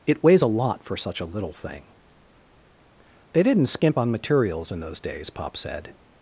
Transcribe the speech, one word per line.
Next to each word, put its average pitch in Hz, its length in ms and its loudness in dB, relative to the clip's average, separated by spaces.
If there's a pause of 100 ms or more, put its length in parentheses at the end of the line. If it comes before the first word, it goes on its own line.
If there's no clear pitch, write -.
It - 180 0
weighs 175 200 8
a 139 40 4
lot 113 360 0
for - 140 -8
such - 240 -6
a 87 60 -4
little 87 260 -6
thing." 71 320 -14 (1500)
"They 160 100 4
didn't 208 240 4
skimp 151 340 2
on 120 140 0
materials 104 600 0
in 87 80 -6
those 78 200 -8
days," 73 300 -8
Pop - 260 -10
said. 73 380 -8 (280)